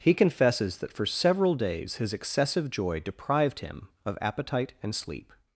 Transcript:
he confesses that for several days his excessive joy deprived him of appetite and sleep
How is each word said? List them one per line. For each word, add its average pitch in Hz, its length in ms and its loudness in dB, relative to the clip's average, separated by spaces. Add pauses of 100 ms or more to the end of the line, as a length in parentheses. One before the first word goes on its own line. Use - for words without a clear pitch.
he 175 120 6
confesses 123 600 4
that - 140 -8
for - 140 -4
several 185 480 2
days 110 440 -4
his 107 140 -2
excessive 143 600 -2
joy 87 300 -2
deprived 139 580 0
him - 300 -10 (140)
of 101 160 -4
appetite 131 600 -4
and 107 140 -4
sleep - 360 -10 (240)